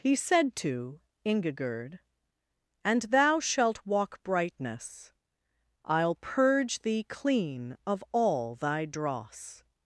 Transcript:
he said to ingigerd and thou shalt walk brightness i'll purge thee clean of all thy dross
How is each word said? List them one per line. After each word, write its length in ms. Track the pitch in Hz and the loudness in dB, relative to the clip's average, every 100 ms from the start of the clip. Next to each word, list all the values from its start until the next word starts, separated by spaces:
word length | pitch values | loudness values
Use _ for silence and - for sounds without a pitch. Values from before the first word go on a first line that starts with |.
he 140 | 269 | 2
said 400 | 277 - 349 285 | 0 4 2 2
to 440 | - 156 123 123 147 _ _ | 0 -4 -4 -8 -14 _ _
ingigerd 760 | 214 214 165 139 131 117 123 180 _ _ _ _ _ _ _ _ | -2 0 -2 -4 -6 -6 -10 -16 _ _ _ _ _ _ _ _
and 200 | 196 233 | 0 0
thou 360 | 220 262 285 320 | 4 4 6 2
shalt 460 | - - 233 220 | 0 2 2 0
walk 380 | 196 202 202 - | -2 -2 -2 -8
brightness 880 | - 185 175 - 127 113 - - - _ _ _ _ _ _ _ | -2 0 0 -4 -8 -8 -12 -18 -20 _ _ _ _ _ _ _
i'll 300 | - 160 170 | -2 2 2
purge 640 | 170 - - 262 269 247 - | -2 -4 2 4 4 0 -4
thee 260 | 220 220 | -2 -2
clean 720 | 214 - 277 254 160 127 123 127 | -4 -4 0 2 0 -6 -10 -10
of 180 | - 196 - | -6 -6 -2
all 440 | 233 226 139 117 | 2 2 2 -2
thy 300 | 120 147 156 | -4 -2 -2
dross 800 | 156 151 151 127 104 - - - _ _ | -4 -4 -4 -4 -8 -16 -18 -18 _ _